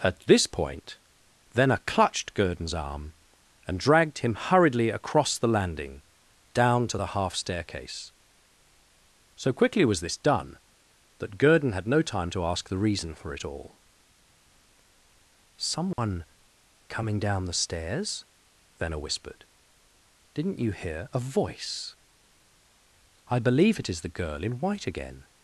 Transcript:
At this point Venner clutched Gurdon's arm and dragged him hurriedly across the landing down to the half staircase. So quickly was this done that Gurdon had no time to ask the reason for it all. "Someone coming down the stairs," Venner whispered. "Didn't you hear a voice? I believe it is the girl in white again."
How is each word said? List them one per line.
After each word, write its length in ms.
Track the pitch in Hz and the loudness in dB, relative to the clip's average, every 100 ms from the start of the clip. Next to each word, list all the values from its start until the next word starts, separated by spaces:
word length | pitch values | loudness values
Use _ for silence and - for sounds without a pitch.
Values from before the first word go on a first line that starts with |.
At 180 | 95 - | 0 -2
this 260 | - 226 - | 4 6 6
point 500 | - 73 71 - - _ _ _ _ _ | -2 -4 -6 -14 -20 _ _ _ _ _
Venner 260 | - 131 117 | 2 4 2
clutched 480 | - - 214 - - | 0 2 2 2 -6
Gurdon's 400 | - 95 85 82 | 0 0 0 -4
arm 400 | 82 71 73 76 - _ _ _ _ - | -4 -6 -8 -12 -16 _ _ _ _ -6
and 120 | 92 | 0
dragged 400 | 123 156 160 - | 6 6 4 0
him 160 | 120 | -2
hurriedly 540 | 107 - 185 165 120 113 | -2 2 6 6 4 0
across 480 | 104 - 156 - - | 0 0 0 2 0
the 100 | 120 | 2
landing 540 | 110 90 76 71 69 _ _ _ _ _ | 2 0 -4 -10 -12 _ _ _ _ _
down 340 | - 123 120 117 | 2 4 4 0
to 100 | 98 | -2
the 120 | 92 | -2
half 280 | 101 95 - | -2 -2 -2
staircase. 760 | - 87 - 69 64 - - _ _ _ _ _ _ _ _ _ _ _ _ - | -4 -6 -6 -12 -12 -14 -16 _ _ _ _ _ _ _ _ _ _ _ _ -4
So 160 | 135 | -2
quickly 340 | - 247 220 131 | 2 2 4 4
was 140 | 98 | 2
this 180 | 85 - | -2 0
done 380 | 147 123 - - _ _ _ _ _ _ | 2 2 -2 -16 _ _ _ _ _ _
that 200 | - 98 | -10 2
Gurdon 360 | 139 165 143 | 6 6 4
had 120 | 95 95 | -2 2
no 160 | 151 | 2
time 280 | 160 104 87 | 2 -2 -2
to 140 | 95 85 | 0 0
ask 240 | 90 - | -2 -4
the 80 | 95 | 0
reason 360 | 107 101 82 | 2 0 -4
for 200 | 76 78 | -10 -10
it 100 | 71 | -8
all. 340 | 82 71 73 _ _ _ _ _ _ _ _ _ _ _ _ _ _ _ _ _ _ _ | -10 -10 -14 _ _ _ _ _ _ _ _ _ _ _ _ _ _ _ _ _ _ _
"Someone 680 | - - 185 165 113 90 - _ _ _ _ _ _ | -6 -4 -4 -2 -2 -4 -8 _ _ _ _ _ _
coming 320 | - 113 104 | -6 -2 -2
down 240 | 104 98 | 0 0
the 160 | 90 - | -2 -4
stairs," 640 | - 85 82 131 208 - - _ _ _ _ _ | -4 -4 -4 -4 -6 -8 -12 _ _ _ _ _
Venner 200 | 82 78 | -6 -4
whispered. 460 | 71 - - - - _ _ _ _ _ _ _ _ | -6 -8 -8 -18 -20 _ _ _ _ _ _ _ _
"Didn't 260 | - 180 - | -6 -4 -2
you 120 | 117 | -2
hear 380 | 98 90 78 107 | -2 -6 -8 -6
a 80 | 127 | -6
voice? 760 | 127 202 104 - - - - - _ _ _ _ _ _ _ _ _ _ _ _ - | -2 -2 -2 -6 -10 -10 -12 -18 _ _ _ _ _ _ _ _ _ _ _ _ -2
I 80 | 123 | 2
believe 400 | 120 127 208 208 | 4 6 6 4
it 120 | - | -4
is 100 | 87 | -6
the 160 | - - | -6 -6
girl 300 | 85 73 98 | -4 -4 -4
in 160 | 123 | -2
white 260 | 180 202 - | -4 -4 -6
again." 380 | 76 65 65 - _ | -8 -10 -14 -20 _